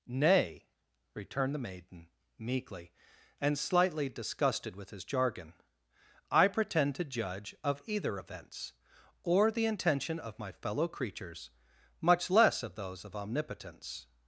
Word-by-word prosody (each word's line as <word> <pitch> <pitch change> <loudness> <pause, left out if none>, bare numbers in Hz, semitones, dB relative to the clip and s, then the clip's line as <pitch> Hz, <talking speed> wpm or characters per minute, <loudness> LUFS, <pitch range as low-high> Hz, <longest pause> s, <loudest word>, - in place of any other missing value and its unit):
"Nay," 135 - +3 0.4
returned 135 +7 -2
the - - -3
maiden, 90 -6 -11 0.3
meekly, 105 -8 -5 0.5
and 145 +1 +2
slightly 170 -2 +3
disgusted 125 -6 -1
with 100 0 -12
his 100 -4 -9
jargon, 115 - -1 0.8
"I - - +8
pretend 165 -9 +1
to 175 - -2
judge 110 - -5
of 140 -1 0
either 210 - -2
events, 95 - -9 0.5
or 200 +6 +5
the 225 0 0
intention 165 -7 +1
of 115 -8 -10
my 100 -4 -7
fellow 150 - -2
creatures, 90 - -7 0.5
much 175 +1 +5
less 215 - +7
of 115 - -7
those 95 -4 -8
of - - -14
Omnipotence." 105 - -6
130 Hz, 130 wpm, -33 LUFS, 100-165 Hz, 0.8 s, I